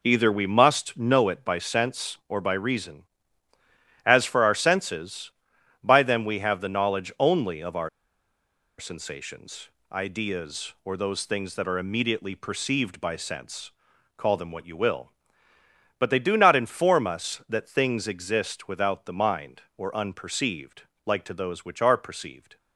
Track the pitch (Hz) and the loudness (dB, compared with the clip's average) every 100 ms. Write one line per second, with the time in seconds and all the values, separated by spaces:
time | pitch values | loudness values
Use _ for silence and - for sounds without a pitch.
0 | 123 120 113 101 98 107 139 - - - | 2 4 4 2 2 6 6 6 -8 -6
1 | 117 135 101 85 - 87 - 117 123 - | 4 4 4 0 -4 -4 0 0 0 -4
2 | - - _ 104 95 95 113 120 85 71 | -10 -12 _ -4 -2 -2 -2 -4 -6 -16
3 | _ _ _ _ _ _ _ _ _ _ | _ _ _ _ _ _ _ _ _ _
4 | - 127 - 127 107 104 165 190 - 85 | 6 6 6 4 4 4 2 2 0 -10
5 | 90 - - _ _ _ _ _ - 135 | -10 -14 -16 _ _ _ _ _ 6 6
6 | 127 117 107 104 104 98 98 98 101 98 | 6 0 0 -2 -2 -2 -2 0 0 -2
7 | 90 - 143 180 98 80 85 85 80 _ | -6 0 2 2 0 -4 -6 -6 -8 _
8 | _ _ _ _ _ _ _ - - 82 | _ _ _ _ _ _ _ -18 -14 -12
9 | - 71 - - - - - _ _ 95 | -12 -12 -12 -16 -16 -18 -18 _ _ -8
10 | 95 92 107 90 78 69 - _ 95 95 | -6 -4 -4 -4 -6 -10 -12 _ -10 -4
11 | 98 95 - 101 95 - 92 90 92 113 | -2 -4 -4 -4 -4 -6 -4 -4 -2 -2
12 | 117 110 98 92 - 98 - 135 113 90 | -2 -2 -6 -10 -8 -8 -4 -2 -4 -6
13 | 87 82 - 71 57 - - _ _ _ | -8 -8 -8 -10 -10 -16 -16 _ _ _
14 | _ - 110 98 85 82 85 82 113 71 | _ -4 0 0 -2 -10 -12 0 0 0
15 | 64 _ _ _ _ _ _ _ _ _ | -8 _ _ _ _ _ _ _ _ _
16 | 123 131 123 214 190 139 117 - 180 175 | 0 0 2 8 8 8 0 0 4 4
17 | 101 85 - - - 107 - - 131 117 | 2 -4 -8 -10 -4 -6 -2 0 2 0
18 | 107 87 90 110 98 - - 92 98 95 | -4 -8 -2 -2 -2 -10 -12 -2 -2 -2
19 | - 90 107 87 71 62 _ - 98 107 | -8 -2 0 0 -8 -20 _ -10 -6 -4
20 | 101 92 90 - 135 82 67 - _ _ | -6 -8 -10 -4 -4 -4 -14 -20 _ _
21 | - 101 - 92 92 85 87 - 120 123 | -2 -2 -4 -6 -6 -6 -12 0 2 2
22 | - - 80 65 _ - _ | 0 -14 -14 -18 _ -20 _